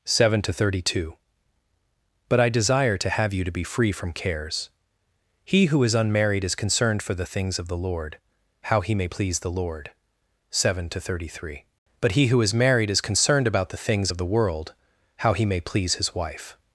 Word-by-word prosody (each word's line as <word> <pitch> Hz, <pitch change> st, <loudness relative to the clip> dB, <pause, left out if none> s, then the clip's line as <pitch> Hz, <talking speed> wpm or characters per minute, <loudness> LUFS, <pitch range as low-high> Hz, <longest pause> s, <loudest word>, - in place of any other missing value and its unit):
Seven 110 Hz, -2 st, +4 dB
to 100 Hz, 0 st, -3 dB
thirty 95 Hz, -3 st, 0 dB
two 80 Hz, -3 st, -4 dB, 1.1 s
But 120 Hz, -, +3 dB
I 120 Hz, -1 st, +5 dB
desire 120 Hz, -1 st, +2 dB
to 95 Hz, -, -2 dB
have 105 Hz, 0 st, 0 dB
you 95 Hz, -1 st, -2 dB
to 90 Hz, -, -5 dB
be 90 Hz, 0 st, -5 dB
free 110 Hz, +4 st, 0 dB
from 90 Hz, -3 st, -8 dB
cares. 80 Hz, -3 st, -4 dB, 0.7 s
He 190 Hz, +1 st, +5 dB
who 150 Hz, -5 st, +3 dB
is 115 Hz, -1 st, +2 dB
unmarried 105 Hz, -3 st, +2 dB
is 90 Hz, -2 st, 0 dB
concerned 110 Hz, 0 st, +1 dB
for 105 Hz, -, -4 dB
the 90 Hz, -1 st, -6 dB
things 95 Hz, -1 st, -4 dB
of 85 Hz, -, -9 dB
the 90 Hz, -, -5 dB
Lord, 85 Hz, -3 st, -6 dB, 0.5 s
how -, -, +2 dB
he 110 Hz, -, -2 dB
may 95 Hz, -3 st, -2 dB
please 90 Hz, -2 st, -3 dB
the 90 Hz, -, -5 dB
Lord; 85 Hz, -4 st, -7 dB, 0.6 s
seven 90 Hz, -3 st, +1 dB
to 95 Hz, -, -6 dB
thirty 85 Hz, -3 st, -7 dB
three 75 Hz, -4 st, -12 dB, 0.4 s
but -, -, +2 dB
he 145 Hz, -2 st, +5 dB
who 125 Hz, 0 st, +4 dB
is 110 Hz, 0 st, +2 dB
married 120 Hz, -3 st, +4 dB
is 100 Hz, -3 st, +3 dB
concerned 135 Hz, +7 st, +3 dB
about 95 Hz, -4 st, 0 dB
the -, -, -9 dB
things 100 Hz, -5 st, -1 dB
of 90 Hz, -, -5 dB
the 90 Hz, -, -3 dB
world, 95 Hz, -6 st, -1 dB, 0.5 s
how -, -, +3 dB
he 110 Hz, -, 0 dB
may 95 Hz, -3 st, -1 dB
please 90 Hz, -2 st, 0 dB
his -, -, -2 dB
wife. -, -, -8 dB
95 Hz, 200 wpm, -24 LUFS, 90-115 Hz, 1.1 s, I